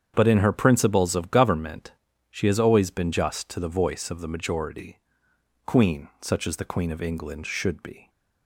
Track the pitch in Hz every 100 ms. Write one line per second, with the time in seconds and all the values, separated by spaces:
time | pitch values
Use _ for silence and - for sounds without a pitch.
0 | _ - 110 107 101 - 131 123 110 98
1 | 90 90 87 123 123 80 78 80 - _
2 | _ _ _ - 104 101 113 110 92 -
3 | 87 80 78 - - - 85 87 85 73
4 | - 85 80 82 - 82 76 76 - -
5 | _ _ _ _ _ _ - 131 101 73
6 | 67 _ - 95 - - - - 85 82
7 | 85 82 76 76 - - 98 78 71 -
8 | _ _ _ _